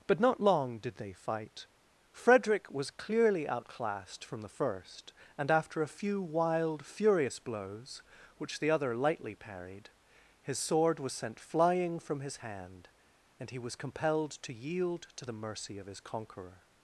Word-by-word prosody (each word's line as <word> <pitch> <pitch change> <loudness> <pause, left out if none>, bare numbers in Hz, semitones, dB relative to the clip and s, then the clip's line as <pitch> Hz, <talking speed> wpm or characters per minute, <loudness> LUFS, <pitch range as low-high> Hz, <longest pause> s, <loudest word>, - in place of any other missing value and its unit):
But 200 - +4
not 250 -1 +5
long 145 - +4
did 125 +3 -7
they 100 -2 -10
fight. 110 +4 -7 0.4
Frederick 220 -5 +6
was 140 0 -4
clearly 215 -8 +3
outclassed 110 -5 -5
from 115 - -10
the 105 - -11
first; 95 -1 -5 0.2
and 145 +1 0
after 160 0 +3
a 155 - +1
few 200 +6 -3
wild, 160 -3 0
furious 210 0 +3
blows, 110 +2 -9 0.4
which - - -6
the 155 +1 +2
other 140 -7 +2
lightly 130 -5 0
parried, 95 -1 -14 0.5
his - - -4
sword 160 0 +3
was 130 -3 -4
sent 115 -3 -7
flying 170 +1 +3
from 155 -2 -5
his 140 0 -7
hand, 95 -6 -13 0.5
and 125 -4 -11
he 130 - -8
was 120 -1 -7
compelled 155 +3 -1
to 140 - -9
yield 170 +7 -3
to 140 - -10
the 120 -3 -8
mercy 110 -1 -8
of 100 - -13
his 100 -2 -12
conqueror. 95 -5 -11
140 Hz, 160 wpm, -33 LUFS, 110-165 Hz, 0.5 s, Frederick